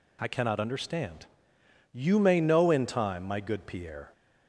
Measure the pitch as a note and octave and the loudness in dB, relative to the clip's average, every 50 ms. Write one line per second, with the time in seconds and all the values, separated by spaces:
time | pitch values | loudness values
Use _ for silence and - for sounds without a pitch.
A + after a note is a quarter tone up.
0 | _ _ _ - A#2 A#2 - - B2 A#2 G#2+ G2+ G#2+ A2+ C3 C3 - - - E3+ | _ _ _ -10 -10 -6 -4 -2 -2 0 0 -2 -2 -4 -4 -8 -8 -8 -6 -6
1 | C3+ F2+ E2 D2+ - _ _ _ _ _ _ _ _ _ _ _ _ _ - B2 | -6 -8 -10 -16 -20 _ _ _ _ _ _ _ _ _ _ _ _ _ -12 -4
2 | C3 E3+ G3+ A3 G3+ F#3+ F3+ F3 D#3+ D#3 D#3+ E3 F3 E3+ D#3+ C3+ B2+ A2+ - B2+ | 0 2 2 4 6 4 4 4 4 4 6 6 6 6 4 2 2 -2 -2 -2
3 | G#2+ G2 F#2 F2+ F#2 F#2+ G2+ G#2 G2+ A2 A2 G2 - - - F2+ F2 E2 D2+ C#2+ | -2 -2 -4 -6 -6 -6 -6 -6 -2 -4 -6 -6 -6 -10 -12 -10 -10 -10 -12 -14
4 | C#2+ - _ _ _ _ _ _ _ | -16 -18 _ _ _ _ _ _ _